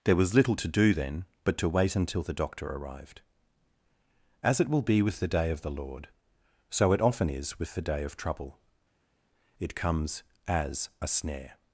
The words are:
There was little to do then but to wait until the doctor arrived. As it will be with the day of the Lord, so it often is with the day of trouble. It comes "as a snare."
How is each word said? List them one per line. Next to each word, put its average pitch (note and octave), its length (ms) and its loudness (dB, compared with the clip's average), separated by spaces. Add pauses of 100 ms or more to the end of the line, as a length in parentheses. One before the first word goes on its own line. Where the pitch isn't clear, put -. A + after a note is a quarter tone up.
There G2 120 6
was F#2 180 4
little B2 220 6
to - 120 -6
do G#2 260 4
then D2+ 320 -4 (180)
but F#2 160 0
to F2 100 0
wait F#2 260 2
until F2+ 280 0
the D#2 160 -6
doctor - 280 -4
arrived. C#2 540 -10 (1200)
As - 160 2
it F3+ 100 2
will D3 120 2
be G#2+ 200 4
with G2+ 180 0
the F#2 80 -2
day E2 240 0
of D2+ 100 -4
the D#2 100 -6
Lord, C2+ 380 -8 (600)
so F#2+ 220 4
it G2 100 4
often A2 280 4
is C#2 300 -8
with - 160 -6
the F#2 60 -2
day D2+ 220 -2
of C#2+ 140 -8
trouble. - 420 -8 (1000)
It E2 160 -6
comes E2 480 -2 (240)
"as D#2 440 -2 (100)
a - 60 -4
snare." C#2 500 -6 (160)